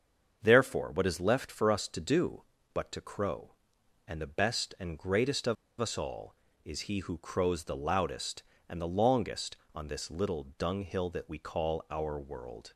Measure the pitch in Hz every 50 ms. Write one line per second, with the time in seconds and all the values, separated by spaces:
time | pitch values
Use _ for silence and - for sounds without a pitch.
0 | _ _ _ _ _ _ _ _ - 107 117 127 135 - - - - 62 73 90
1 | 95 95 82 - 90 101 120 135 - - - - 113 107 107 98 - - - -
2 | 78 - 135 180 - - - - - _ _ _ _ _ _ 85 - - - 85
3 | - - - - 101 95 69 55 - - - _ _ _ _ _ _ _ _ _
4 | _ - 95 80 78 71 76 - 101 113 113 - - - - - 98 85 80 78
5 | - 92 95 104 127 135 131 - - 123 113 _ _ _ _ - 117 - - -
6 | 78 67 58 53 53 55 _ _ _ _ _ _ _ 90 76 - - - 104 98
7 | 87 - 90 - - - - 101 90 90 90 82 - - 73 69 71 - 92 95
8 | 90 76 64 - - - - - _ _ _ _ _ - 85 85 87 85 90 98
9 | 110 123 131 123 92 - - - - - - _ _ _ _ 82 76 71 - -
10 | - - 73 82 101 - 87 76 69 67 - _ 90 85 95 101 95 87 - 95
11 | 90 87 80 80 - - 78 73 - - - 87 80 80 80 76 - _ 76 80
12 | 78 76 76 73 69 69 71 64 62 60 58 57 58 - -